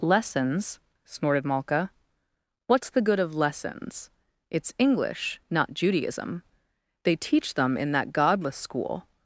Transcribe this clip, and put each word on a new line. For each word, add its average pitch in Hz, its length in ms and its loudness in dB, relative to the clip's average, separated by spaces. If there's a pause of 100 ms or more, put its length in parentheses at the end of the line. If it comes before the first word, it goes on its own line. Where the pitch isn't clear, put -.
"Lessons!" 165 760 0 (260)
snorted 143 400 0
Malka. 143 460 -2 (760)
"What's 254 220 2
the 254 120 2
good 202 180 2
of 160 160 0
lessons? - 720 -2 (400)
It's - 280 -4
English, - 640 0 (100)
not 160 240 0
Judaism, 175 680 -2 (600)
they 170 120 2
teach - 400 -2
them 131 220 2
in 143 160 -2
that 139 200 -2
godless 156 440 2
school. - 500 -6 (180)